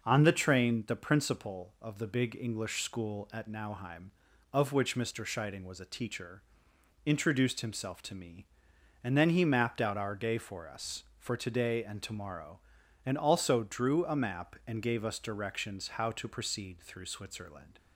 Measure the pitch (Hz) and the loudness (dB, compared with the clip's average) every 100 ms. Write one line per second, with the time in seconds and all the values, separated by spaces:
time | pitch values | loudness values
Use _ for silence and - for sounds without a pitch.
0 | 117 131 151 170 - 131 120 117 107 117 | 8 10 10 8 4 6 6 2 0 -4
1 | - 151 - 110 104 92 90 _ 113 104 | 4 4 4 -4 -4 -10 -12 _ -12 -8
2 | 104 120 120 - 123 110 110 - - 120 | -2 0 0 -2 -6 -4 -4 -4 -4 -4
3 | 110 104 101 113 110 107 107 95 92 85 | -4 -6 -8 -10 -8 -8 -8 -8 -10 -14
4 | 92 _ _ _ _ 135 135 139 123 127 | -16 _ _ _ _ 0 4 2 2 0
5 | 117 - 107 - 104 98 92 92 92 - | -4 -6 -6 -4 -4 -6 -12 -12 -14 -8
6 | 117 - 87 92 _ _ _ _ _ _ | -8 -8 -12 -16 _ _ _ _ _ _
7 | 147 147 165 135 127 - 113 - 98 87 | 0 2 4 4 4 2 -6 -6 -10 -10
8 | - 95 87 85 - _ _ _ _ _ | -12 -12 -14 -16 -20 _ _ _ _ _
9 | 120 139 160 170 170 123 117 - 110 101 | 2 6 6 6 6 6 4 2 0 0
10 | 101 101 117 113 - 92 80 67 - - | -4 -2 -2 -2 -4 -12 -12 -12 -10 -10
11 | - _ - 120 127 117 120 117 107 107 | -14 _ -4 -2 0 0 0 0 -4 -10
12 | - 107 101 87 76 90 _ - _ _ | -8 -8 -8 -8 -10 -16 _ -20 _ _
13 | 131 135 147 170 - 123 104 - 127 156 | -2 2 4 4 6 2 2 0 2 2
14 | 170 151 113 90 90 - - 113 117 117 | 2 -2 -2 -4 -10 -14 -8 -4 0 0
15 | 107 - - 104 101 - 110 98 - - | -2 -4 -8 -4 -4 -4 -6 -8 -8 -2
16 | 113 110 117 - - - 95 87 - - | -2 -4 -8 -6 -6 -6 -8 -14 -16 -12
17 | 92 - 98 - 87 73 76 - _ | -10 -10 -12 -12 -14 -16 -20 -20 _